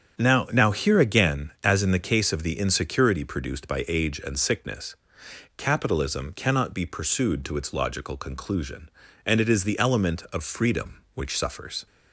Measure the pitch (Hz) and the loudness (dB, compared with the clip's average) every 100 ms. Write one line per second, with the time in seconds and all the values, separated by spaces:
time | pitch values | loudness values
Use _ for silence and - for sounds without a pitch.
0 | _ - 123 131 - 120 107 101 202 208 | _ 2 4 4 4 4 4 4 4 6
1 | 120 110 87 71 71 _ 101 98 98 92 | 6 6 4 0 -6 _ 2 4 4 2
2 | - 113 104 85 82 69 98 - 87 - | 2 0 2 -2 -2 -2 0 0 0 2
3 | 127 87 69 69 62 67 - 69 65 82 | 4 2 -2 -6 -4 -6 -4 -4 0 0
4 | 80 71 - 69 - 117 - 50 - - | 0 -2 -6 -4 -2 -2 -4 -10 -12 -16
5 | _ _ - - - - - 147 120 82 | _ _ -20 -20 -20 -6 -2 -2 0 0
6 | 71 69 69 - 131 135 107 92 90 - | 0 -4 -8 -4 0 2 0 -4 -6 -6
7 | - - 120 67 69 73 69 69 64 69 | -4 0 0 -2 -4 -6 -4 -4 -4 -4
8 | - 73 69 67 - 98 69 - - _ | -10 -10 -8 -10 -4 -4 -4 -10 -18 _
9 | - _ - 110 113 107 98 101 120 123 | -20 _ 0 2 4 2 2 2 2 4
10 | 92 85 - 85 - - 117 104 - - | 2 0 -6 -8 -8 -2 0 0 -6 -16
11 | _ - 67 - - - - - - _ | _ -8 -6 -4 -4 -6 -12 -12 -12 _
12 | _ | _